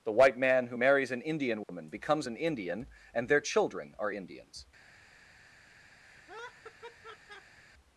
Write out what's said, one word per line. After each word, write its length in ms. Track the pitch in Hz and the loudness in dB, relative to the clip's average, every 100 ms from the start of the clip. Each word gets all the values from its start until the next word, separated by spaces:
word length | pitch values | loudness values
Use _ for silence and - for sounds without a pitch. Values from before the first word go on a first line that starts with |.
The 80 | - | 2
white 260 | 107 135 120 | 6 6 6
man 300 | 131 131 120 | 2 4 2
who 120 | 123 | 2
marries 340 | 131 139 127 | 4 4 2
an 100 | 123 | -4
Indian 380 | 151 156 131 110 | -4 -2 -2 -2
woman 280 | 101 87 78 | -6 -10 -10
becomes 400 | 104 - 151 127 | -10 -2 -2 -2
an 100 | 113 | -4
Indian 500 | 160 131 87 92 - - - 120 | -4 -4 -6 -6 -10 -18 -6 -6
and 120 | 120 | 2
their 140 | 147 | 2
children 540 | - 214 165 95 73 - | 4 0 0 -4 -12 -6
are 140 | 104 | -6
Indians. 560 | 104 87 65 - - - - - - - - - - - - - - - - - - - 403 480 - 440 - 466 466 440 - - 403 - - - - _ | -6 -10 -16 -18 -20 -20 -20 -20 -20 -20 -20 -20 -20 -20 -20 -20 -20 -20 -20 -20 -20 -18 -14 -14 -16 -20 -18 -20 -18 -20 -20 -20 -20 -20 -20 -20 -20 _